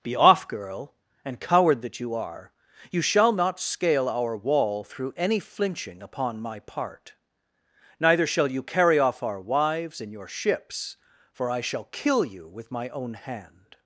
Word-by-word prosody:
Be - - -5
off, - - +8
girl 100 +7 -9 0.3
and 130 -3 -8
coward 175 -8 +5
that 120 - -8
you 120 -2 -5
are, 115 - -8 0.4
you 175 - -1
shall 210 +7 +5
not 185 -3 0
scale 150 -10 +1
our 120 -2 -2
wall 105 -3 0
through 130 +5 -8
any 200 +5 +1
flinching 185 - -5
upon 125 -5 -5
my 110 -2 -8
part; - - -10 0.9
neither 165 +1 +5
shall 145 - +2
you 130 0 -5
carry 170 -3 +4
off 130 -3 +2
our 100 - -4
wives 155 - -1
in 105 -2 -10
your 100 -3 -13
ships, - - -3 0.3
for 125 -1 -4
I 125 0 -2
shall 120 - -4
kill 280 -3 +1
you 95 - -15
with 115 +6 -15
my 120 0 -6
own 125 -4 -8
hand." 115 - -13
130 Hz, 170 wpm, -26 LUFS, 115-165 Hz, 0.9 s, off